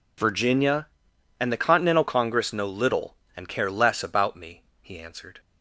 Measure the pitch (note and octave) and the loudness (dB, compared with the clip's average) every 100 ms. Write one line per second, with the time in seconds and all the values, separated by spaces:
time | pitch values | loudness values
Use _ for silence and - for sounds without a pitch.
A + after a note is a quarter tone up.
0 | _ - A2+ G#2 A#2+ C3 C#3 D3 D3+ _ | _ -2 -2 2 2 4 2 0 -6 _
1 | _ _ _ _ B2 A#2 - E3 F3 E3 | _ _ _ _ -2 0 4 4 4 2
2 | D3 B2+ A#2 A#2 A2 G#2+ G2+ F#2+ B2+ A2+ | 2 0 2 0 -2 -4 -4 0 0 0
3 | - _ _ - F2+ - G2+ G2 A#2 - | -4 _ _ -16 -10 -4 -4 2 2 2
4 | F2+ G#2 G2+ E2+ E2+ E2+ _ _ - F2 | -4 -2 -2 -4 -18 -18 _ _ -16 -14
5 | E2 - F#2 - _ _ | -14 -16 -18 -20 _ _